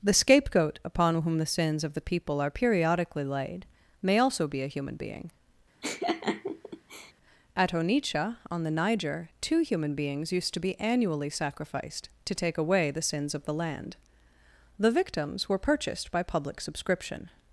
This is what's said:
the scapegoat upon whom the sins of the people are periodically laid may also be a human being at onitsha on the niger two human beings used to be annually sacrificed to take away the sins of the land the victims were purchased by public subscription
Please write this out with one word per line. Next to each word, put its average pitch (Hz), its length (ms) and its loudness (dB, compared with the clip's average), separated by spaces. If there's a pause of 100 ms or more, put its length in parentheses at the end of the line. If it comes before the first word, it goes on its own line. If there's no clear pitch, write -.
the 202 100 4
scapegoat 208 680 6
upon 165 380 2
whom 160 160 0
the 160 80 0
sins 156 380 0
of 156 100 -6
the 156 80 -4
people 151 400 -2
are 143 80 0
periodically 170 720 2
laid 139 440 -6 (340)
may 196 160 2
also 247 300 2
be 135 160 -4
a 143 60 -4
human 143 280 -6
being - 360 -10 (2250)
at 185 160 2
onitsha 180 640 0 (140)
on 170 140 -2
the 156 60 0
niger 165 600 0 (100)
two 330 220 2
human 156 320 0
beings 143 360 -4
used 180 240 -2
to 175 60 -4
be 185 180 -4
annually 190 520 2
sacrificed - 800 -6 (160)
to 196 80 -2
take 170 240 0
away 165 320 4
the 147 100 -6
sins 147 340 -2
of 147 120 -6
the 151 80 -2
land 165 420 -4 (840)
the 220 120 6
victims 214 580 -2
were 196 100 2
purchased - 520 0
by 180 120 0
public 143 380 -4
subscription - 680 -4 (220)